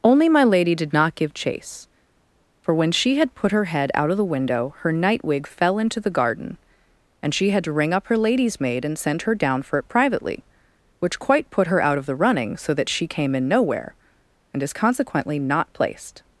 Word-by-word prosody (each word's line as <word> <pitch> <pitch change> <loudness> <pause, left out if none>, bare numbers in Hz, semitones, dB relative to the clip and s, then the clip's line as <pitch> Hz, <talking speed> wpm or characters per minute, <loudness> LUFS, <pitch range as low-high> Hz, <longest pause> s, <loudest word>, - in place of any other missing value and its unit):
Only 275 +9 +7
my 300 -3 +7
Lady 180 -7 +4
did 160 -2 -4
not 155 +2 +4
give 155 -1 -3
chase; - - -7 0.7
for 170 - 0
when 165 0 +2
she 255 +10 +3
had 310 -5 +1
put 205 -3 -1
her 210 0 +2
head 145 -6 -2
out 150 - +1
of 185 - 0
the 210 - +1
window, 130 -5 -2
her 165 - -1
night 185 +7 +1
wig 145 -2 -2
fell 180 +6 0
into 225 +1 -1
the 210 -1 -2
garden, 120 - -2 0.6
and 145 0 -2
she 195 +1 +2
had 200 -2 +1
to 155 - -3
ring 150 +2 0
up 195 +2 -1
her 230 - +2
lady's 230 +1 +1
maid, 125 -1 -2
and 150 +1 -4
send 155 +1 -2
her 225 0 +1
down 135 -10 0
for 145 - -3
it - - -5
privately, 255 +3 0 0.6
which 175 -3 -2
quite 275 +3 +1
put 195 -3 +1
her 180 +1 +2
out 145 0 +2
of 135 - -11
the 135 - -3
running, 240 - +1
so 155 - -2
that 145 - -2
she 170 - 0
came 145 -4 -2
in 130 0 -1
nowhere, - - 0 0.6
and 140 - -4
is 140 - -4
consequently 215 - -1
not 140 0 -1
placed. - - -5
165 Hz, 220 wpm, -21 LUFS, 145-220 Hz, 0.7 s, Only